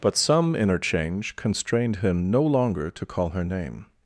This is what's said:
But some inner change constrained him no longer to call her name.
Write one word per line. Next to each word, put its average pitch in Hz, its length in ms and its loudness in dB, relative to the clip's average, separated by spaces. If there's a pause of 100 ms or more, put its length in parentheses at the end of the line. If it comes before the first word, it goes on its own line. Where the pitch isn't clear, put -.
But 104 160 2
some 165 380 2
inner 95 240 2
change 87 560 -2
constrained 117 600 0
him 90 340 2
no 127 100 4
longer 123 480 0
to - 160 -8
call 87 240 -2
her 90 140 -2
name. 87 420 -6 (200)